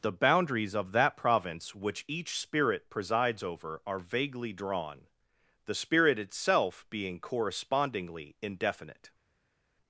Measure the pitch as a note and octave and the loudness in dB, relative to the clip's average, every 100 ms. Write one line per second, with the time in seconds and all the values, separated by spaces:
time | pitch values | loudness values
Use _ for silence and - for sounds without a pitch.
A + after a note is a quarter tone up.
0 | A2 F#2 C3 F3 E3+ A#2 G#2 G#2 F#2+ A2 | -2 4 6 6 4 0 0 -2 2 4
1 | C#3+ - B2 A2+ F2 E2 - G#2 G#2 G2+ | 4 2 4 4 2 -8 -12 -4 -4 -4
2 | - D#3 E3+ - - D#3 C3+ F#2 _ A2+ | -8 -8 -6 -8 -4 2 2 0 _ -6
3 | F#2+ A2+ B2 A2 G2 E2+ D#2+ D#2+ - F#2+ | 0 2 2 0 -6 -6 -10 -10 -6 -6
4 | F2 A#2+ C#3+ B2+ A#2+ F#2 G2 F#2+ D#2 C#2 | -2 -2 -2 -4 -8 -6 -4 -2 -4 -10
5 | D2+ _ _ _ _ _ - G2+ - D#3+ | -20 _ _ _ _ _ -6 -6 2 4
6 | D#3+ A2+ G2 - - F#3 F#2+ - - A2 | 6 4 -4 -4 2 4 2 -4 -10 -6
7 | F#2+ F2 - B2 G#2 - - C3+ C#3 A2 | -4 -6 -4 -2 -2 -4 -2 0 0 -2
8 | F2 E2 C#2+ _ G#2 F#2+ G#2 - D2+ - | -6 -10 -14 _ -8 0 -2 -2 -14 -18
9 | - _ _ _ _ _ _ _ | -20 _ _ _ _ _ _ _